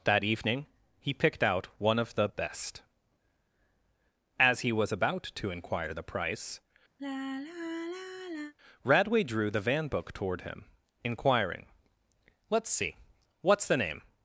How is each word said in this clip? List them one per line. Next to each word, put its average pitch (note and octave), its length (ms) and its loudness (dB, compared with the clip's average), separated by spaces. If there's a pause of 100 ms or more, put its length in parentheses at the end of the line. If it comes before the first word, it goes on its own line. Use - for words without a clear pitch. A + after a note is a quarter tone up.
That G#2 200 6
evening A2+ 420 0 (340)
he C#3 140 -4
picked - 300 0
out F#2+ 240 2 (100)
one A2 220 4
of A#2 160 -2
the G#2 120 4
best. - 580 -6 (1600)
As B2+ 220 6
he A#2+ 120 2
was G#2+ 200 2
about A#2 420 -2
to G2 160 -4
inquire E2+ 420 -4
the D#2+ 160 -10
price, - 520 -6 (2250)
Radway G3+ 400 4
drew A2 260 0
the G#2 100 0
van C#3+ 260 0
book - 260 -4
toward F#2 280 -4
him, - 240 -12 (400)
inquiring, A#2+ 600 0 (840)
"Let's A3 200 0
see; - 260 -2 (460)
what's G3 260 2
the D#3+ 100 4
name?" D#2+ 260 -2 (220)